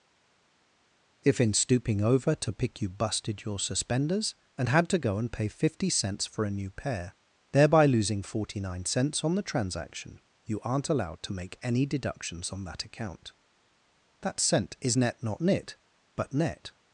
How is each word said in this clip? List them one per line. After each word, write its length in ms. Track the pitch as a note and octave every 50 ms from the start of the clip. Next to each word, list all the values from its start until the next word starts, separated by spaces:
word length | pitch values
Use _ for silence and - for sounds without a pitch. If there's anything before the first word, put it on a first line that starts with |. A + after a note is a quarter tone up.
| _ _ _ _ _ _ _ _ _ _ _ _ _ _ _ _ _ _ _ _ _ _ _ _ _
If 160 | C#3+ B2+ -
in 140 | B2 G#2+ G#2
stooping 480 | - - - B2+ B2 - - G#2+ G2+
over 340 | G#2 A2+ C3 C3 - D#3+ D#3
to 160 | - - -
pick 300 | F#2+ - B2+ A#2 _ -
you 80 | G#2+ F#2
busted 540 | F2+ G#2 A2+ G#2+ - - - - G#2 G2 -
your 140 | A2 G2+
suspenders, 800 | F#2+ - - - - - - A#2+ B2+ C#3+ D3+ F3+ G#3+ G#3+ - - _ _ _ _
and 100 | - B2+
had 220 | A2 C3 E3 E3+ -
to 80 | -
go 200 | F3 - A2+ F#2+
and 140 | G#2 A#2+ A#2
pay 160 | - - G#2+
fifty 420 | G#2 - - - D#3 - _ F#3+ F#3
cents 360 | - - - G2 G2 - -
for 180 | - - - G#2+
a 80 | G2+
new 180 | G2+ G2+ G2 F#2+
pair, 460 | - - - C#3+ B2 F#2 F2 F#2+ - _ _ _ _ _ _ _
thereby 340 | - C#3 D3 D3 D#3+ D#3+ D3+
losing 360 | C#3+ B2+ A2+ G2+ G2 A2 G2+
forty 380 | F#2+ - - A2+ G#2 - - G#2
nine 240 | G2 F#2+ F2+ F#2 F2+
cents 400 | - - B2+ B2+ D3+ D3+ - -
on 120 | D#3+ F#3
the 60 | G3+
transaction, 800 | G3+ - - C#3 G#2 F#2 F2 E2+ D#2 - - - - - A2 - _ _ _ _ _
you 160 | - G#2+ G#2 -
aren't 260 | A#2 B2+ C#3+ C3+ -
allowed 320 | D#3+ B2+ G2 E2 E2+ -
to 120 | - - G2+
make 240 | F#2 F2 F#2 - _
any 240 | - B2 A#2+ B2 C#3+
deductions 680 | C#3 D3+ C#3 - G2+ - - - - F2 E2 E2+ -
on 140 | F#2 F#2+ G2
that 180 | E2+ - - -
account. 480 | - - - A#2 G2 D#2 - _ - _ _ _ _ _ _ _ _ _ _ _ _ _ _ _ _ _ _
That 200 | - F#3+ - -
cent 360 | - - F3+ C3+ F#2+ - - _
is 160 | - B2+ A2+
'Net' 280 | C3 B2 A#2+ - _ A#2+
not 200 | A2 G2+ -
'Nit', 340 | D#3+ F#3+ F#3 F#2+ - - - _ _ _ _ _ _ _ _
but 160 | - - -
'Net.' 400 | - C#3 E3 B2 D#2 - _ - _ _ _ _